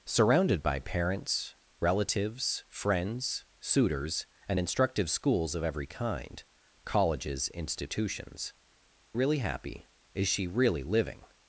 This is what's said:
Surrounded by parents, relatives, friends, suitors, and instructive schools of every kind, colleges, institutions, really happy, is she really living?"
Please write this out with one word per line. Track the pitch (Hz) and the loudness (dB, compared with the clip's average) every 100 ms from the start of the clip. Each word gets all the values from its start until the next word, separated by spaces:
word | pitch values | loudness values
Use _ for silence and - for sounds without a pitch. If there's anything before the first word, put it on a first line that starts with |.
Surrounded | - - 110 143 190 87 | 0 4 6 6 4 2
by | 76 69 | 2 0
parents, | - 87 87 98 - - - - _ _ | -2 0 0 0 -2 -4 -6 -14 _ _
relatives, | 85 95 101 101 104 120 - - - | 2 2 2 0 -2 -2 -4 -4 -8
friends, | - 101 90 92 120 - - - _ | -4 0 2 0 -4 -6 -8 -12 _
suitors, | - 139 107 71 78 - - _ - | 0 4 4 2 -2 -6 -8 _ -2
and | 92 | -2
instructive | 90 - 131 - 87 | 0 0 0 0 -2
schools | - 147 104 80 | 0 2 2 0
of | 85 | -2
every | 80 73 71 | -2 -4 -8
kind, | - 117 71 - - - _ _ _ - | -6 -4 -4 -8 -14 -18 _ _ _ -2
colleges, | 107 92 76 73 69 - | 2 2 0 -4 -4 -6
institutions, | - 80 - - - 104 - - - - - _ _ _ _ _ | -6 -6 -6 -6 -2 -4 -4 -12 -10 -12 -12 _ _ _ _ _
really | 117 135 151 | 0 2 2
happy, | 101 64 - - - _ _ | 0 -4 -6 -10 -16 _ _
is | - 98 | -2 0
she | - 90 | 0 0
really | 101 123 80 | 2 4 2
living?" | 67 110 82 - - _ | 2 0 0 -6 -18 _